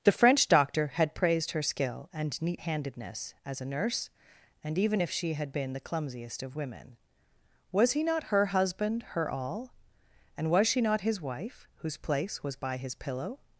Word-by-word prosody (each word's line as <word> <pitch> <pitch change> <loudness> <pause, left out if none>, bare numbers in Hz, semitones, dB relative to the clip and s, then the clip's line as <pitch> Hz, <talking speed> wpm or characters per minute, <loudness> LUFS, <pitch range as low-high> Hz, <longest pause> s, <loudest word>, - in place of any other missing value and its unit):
The 205 - +9
French 245 +7 +8
doctor 145 +2 +5
had 155 +1 +1
praised 165 -2 +2
her 155 - -1
skill 140 0 -2
and 155 -1 -4
neat 175 +1 -2
handedness 140 -9 -5
as 135 -1 -6
a - - -6
nurse, 190 - -1 0.5
and 155 +3 -3
even 210 -2 +3
if 175 - 0
she 170 -3 -1
had 150 -2 -4
been 135 -2 -3
the 135 - -5
clumsiest 130 -6 -5
of 130 +2 -9
women, 125 -4 -8 0.7
was 230 +7 +5
he 300 +1 +1
not 325 -1 +1
her 200 -1 +3
husband 195 +4 +1
her 165 -1 -1
all? 190 - -5 0.6
And 160 +1 -2
was 200 +5 +6
she 250 - +4
not 215 -2 +2
his 215 -3 0
wife, 150 - -7
whose 155 -2 -5
place 150 +5 -2
was 140 -2 -4
by 130 -1 -3
his 130 -1 -5
pillow? 135 - -6
160 Hz, 185 wpm, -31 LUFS, 135-205 Hz, 0.7 s, The